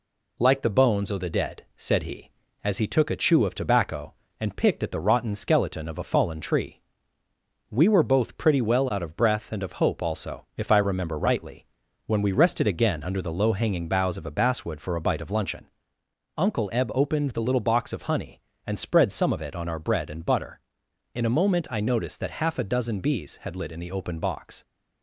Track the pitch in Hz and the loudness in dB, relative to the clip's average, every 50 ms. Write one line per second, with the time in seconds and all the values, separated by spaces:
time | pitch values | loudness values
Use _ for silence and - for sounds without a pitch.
0 | _ _ _ _ _ _ _ _ 120 127 139 - - 117 98 123 135 123 104 101 | _ _ _ _ _ _ _ _ 4 4 4 4 0 2 4 6 6 6 4 2
1 | 101 92 104 92 90 87 82 98 80 - - - - _ _ - - - 113 90 | 0 -2 -2 -4 -4 -2 0 0 -2 -2 -6 -12 -20 _ _ -4 0 2 2 2
2 | 76 76 76 82 - _ _ _ _ _ _ _ - 107 98 - 110 101 - 160 | 0 -4 -8 -10 -12 _ _ _ _ _ _ _ -4 -2 0 0 0 0 2 0
3 | 151 - - - - - 170 147 110 92 - - 87 78 120 120 101 - 82 73 | 2 2 0 -2 2 2 4 4 4 2 0 -4 0 2 2 2 2 0 -4 -10
4 | 73 - _ _ _ _ _ _ 110 104 - - - 214 - - 107 - - 85 | -10 -12 _ _ _ _ _ _ -6 -4 -2 2 2 2 2 2 -4 -4 -4 0
5 | 82 101 117 120 123 113 101 - - - 160 139 98 82 - 85 78 82 78 82 | 2 2 2 2 2 -2 -4 -4 0 2 2 2 2 0 -4 -6 -6 -6 -6 -6
6 | 82 - - 151 117 85 80 80 78 - 160 131 78 - - _ _ _ _ _ | -4 0 0 0 0 0 -2 -6 -4 -2 -2 -2 -2 -4 -10 _ _ _ _ _
7 | _ _ _ _ _ _ _ _ _ _ _ _ _ _ 104 110 160 214 214 185 | _ _ _ _ _ _ _ _ _ _ _ _ _ _ 2 4 4 6 6 4
8 | 139 107 135 135 117 - - - - 160 147 135 117 104 117 127 139 127 107 98 | 4 4 2 2 2 -2 -6 2 2 2 4 4 2 2 2 2 2 0 -2 -4
9 | 87 78 - - 117 110 107 107 - - 113 101 95 90 - - 170 120 82 - | -4 -6 0 2 2 2 2 0 -4 -6 -6 -4 -4 -6 -2 0 0 0 0 0
10 | 90 85 80 - - 80 69 - - _ _ - 104 - 107 104 101 98 95 92 | -4 -2 -2 -2 -4 -4 -6 -10 -14 _ _ -8 2 4 4 4 4 2 0 0
11 | 90 80 80 76 87 120 127 110 85 78 64 - _ _ _ _ _ _ _ _ | -2 -4 -2 0 0 0 0 0 -4 -10 -16 -16 _ _ _ _ _ _ _ _
12 | _ - 110 104 104 101 95 107 160 180 - - 143 107 87 82 117 107 82 76 | _ -2 0 2 2 2 4 4 4 4 4 2 0 0 2 2 0 0 0 -2
13 | 73 87 95 95 82 85 82 87 104 113 104 95 117 107 98 87 85 82 95 95 | -4 -2 -4 -2 -2 -2 0 0 2 0 2 0 0 0 0 -2 -2 0 0 0
14 | 95 92 87 82 78 80 73 101 110 127 123 - - 87 78 76 - 92 87 85 | 2 0 -2 -4 -6 -6 -2 0 0 2 0 -2 -4 -6 -8 -6 -4 -4 -4 0
15 | 80 98 85 76 76 76 101 110 98 - - 76 - _ _ _ _ _ _ _ | 0 0 0 0 -2 -4 -2 -2 -2 -4 -6 -10 -14 _ _ _ _ _ _ _
16 | _ _ _ _ _ _ _ - 165 214 - - 104 95 98 120 127 113 - 127 | _ _ _ _ _ _ _ 0 0 0 0 0 -2 0 0 0 0 0 0 0
17 | 143 - 156 147 147 139 117 120 113 117 131 123 104 117 113 120 - - - 90 | 0 0 0 -2 -2 -2 -2 -2 -2 0 0 0 2 2 0 0 0 -2 -8 -6
18 | - - 160 120 78 - - _ _ _ _ _ _ - 107 - - - - 170 | -4 -4 -4 -4 -4 -8 -14 _ _ _ _ _ _ -4 -2 -2 -2 2 4 4
19 | 139 101 - - 185 165 107 76 78 73 - 87 85 85 82 80 80 113 110 85 | 4 4 2 0 2 0 0 -2 -4 -6 -6 -6 -4 -4 -4 -4 0 0 0 0
20 | 76 78 78 80 85 - 131 101 71 57 - _ _ _ _ _ _ _ _ _ | 0 -4 -8 -6 0 0 0 0 -2 -8 -14 _ _ _ _ _ _ _ _ _
21 | _ _ _ 120 117 113 120 147 190 208 185 175 - - 127 107 104 120 127 113 | _ _ _ -2 0 2 2 2 2 2 2 0 -2 -4 -4 -2 0 0 0 0
22 | 87 80 - - - - - - 160 165 - - 117 98 123 123 113 120 110 95 | -2 -4 -6 -6 -6 -8 -4 -2 -2 -2 -2 -2 -4 -2 -2 -2 0 -2 -4 -2
23 | 90 147 143 95 76 - - - - 92 85 92 85 78 80 85 87 85 92 98 | -2 -2 -2 -2 -4 -8 -10 -8 -8 -8 -6 -6 -6 -6 -6 -8 -8 -6 -6 -6
24 | - - 85 82 92 95 80 - - - - - - _ _ _ _ _ _ _ | -4 -4 -6 -4 -4 -4 -4 -6 -8 -10 -10 -10 -10 _ _ _ _ _ _ _